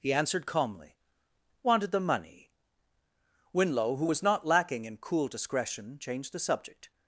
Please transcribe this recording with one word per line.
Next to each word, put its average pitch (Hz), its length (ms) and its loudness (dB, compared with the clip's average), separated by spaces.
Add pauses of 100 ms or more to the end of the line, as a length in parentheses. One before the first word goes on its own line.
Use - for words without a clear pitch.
He 135 100 0
answered 151 360 0
calmly: 104 500 -2 (640)
"Wanted 220 300 2
the 196 80 2
money." 131 500 -2 (1040)
Winlow, 135 440 2
who 151 100 0
was 160 180 0
not 202 240 2
lacking 160 380 2
in 110 140 -12
cool 156 280 -2
discretion, 120 720 -6
changed 131 320 -8
the 175 80 -10
subject. - 500 -4 (180)